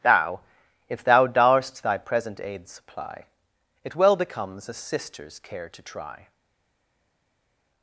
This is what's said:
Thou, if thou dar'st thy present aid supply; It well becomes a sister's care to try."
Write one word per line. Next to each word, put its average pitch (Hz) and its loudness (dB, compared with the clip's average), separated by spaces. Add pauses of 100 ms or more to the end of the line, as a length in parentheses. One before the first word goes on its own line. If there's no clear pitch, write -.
Thou, 90 2 (480)
if 120 -10
thou 127 6
dar'st 123 2
thy 104 -2
present 110 -6
aid 95 -12
supply; - -16 (580)
It - -12
well 190 6
becomes 101 -8
a 117 -12
sister's - -10
care 87 -14
to - -20
try." 76 -16 (1500)